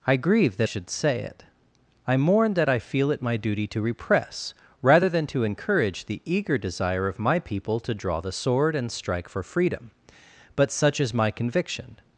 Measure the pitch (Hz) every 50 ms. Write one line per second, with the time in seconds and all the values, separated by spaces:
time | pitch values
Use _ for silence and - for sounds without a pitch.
0 | _ - 135 131 123 160 208 233 190 120 98 - 113 - - 107 90 - - -
1 | - 151 127 113 107 - - - - - _ _ _ _ _ _ _ _ _ _
2 | _ - 127 131 139 165 196 220 226 220 196 175 156 135 131 113 - - - 135
3 | 139 143 143 - 131 120 120 110 104 110 104 104 104 104 - 117 104 117 117 -
4 | - - 202 151 101 - - - - - - _ - _ _ _ - 127 147 170
5 | 180 185 165 170 151 - - 135 113 104 101 - - - 202 175 120 101 87 -
6 | - - 107 - _ 160 170 202 202 - 151 117 101 92 87 - 95 90 92 92
7 | 95 98 95 - 107 123 156 175 - - 107 98 - - 107 117 - - 117 98
8 | - 95 80 82 85 95 - - - 135 123 131 147 160 151 143 120 117 - -
9 | - - 90 87 87 - - 98 90 - - 175 185 165 - - 120 110 _ _
10 | _ - - - - - - - - _ _ - 139 - - - 151 147 139 -
11 | 143 117 117 117 110 107 - - 117 120 117 180 165 - - - - 120 110 -
12 | _ _ _